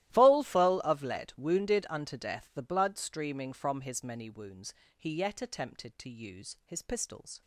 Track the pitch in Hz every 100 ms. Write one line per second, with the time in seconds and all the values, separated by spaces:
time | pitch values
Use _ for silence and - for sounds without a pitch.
0 | _ - 262 294 277 180 180 185 151 147
1 | 135 95 - - 143 185 202 208 - 156
2 | 147 131 104 98 - - 120 180 196 196
3 | - 160 147 135 131 131 143 135 131 123
4 | 123 117 113 110 101 95 101 - _ _
5 | 160 156 196 - 240 - 127 - 117 -
6 | 127 113 110 92 - - _ 175 - 240
7 | - - - -